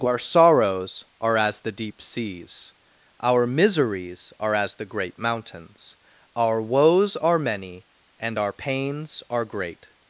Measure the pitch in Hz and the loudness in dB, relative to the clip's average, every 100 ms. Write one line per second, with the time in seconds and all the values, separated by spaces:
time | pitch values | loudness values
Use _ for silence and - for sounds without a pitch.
0 | 123 123 - 170 170 147 104 95 92 - | 0 0 2 6 8 8 4 0 -4 -10
1 | - _ 113 113 107 104 113 107 110 - | -12 _ 0 2 0 -2 -8 -6 -10 -8
2 | - - 110 87 85 - - _ _ _ | -8 -6 -6 -8 -6 -4 -4 _ _ _
3 | _ _ 120 123 120 135 208 170 123 98 | _ _ 2 2 2 2 2 4 0 0
4 | 90 90 - - 107 107 101 - 104 107 | -6 -10 -12 -6 -2 0 -2 -4 -8 -4
5 | 92 - 117 117 110 87 82 107 - - | -6 -4 -4 -4 -8 -14 -18 -12 -12 -12
6 | _ _ _ 117 113 110 110 135 151 180 | _ _ _ 0 2 0 0 4 6 6
7 | 202 - 165 170 135 104 92 90 _ _ | 2 0 0 2 0 -4 -8 -14 _ _
8 | _ _ 113 110 104 - 139 135 139 147 | _ _ -6 -2 -2 -4 -6 -4 -4 -6
9 | 156 - - 120 113 104 87 82 - _ | -8 -10 -4 -4 -4 -6 -6 -8 -20 _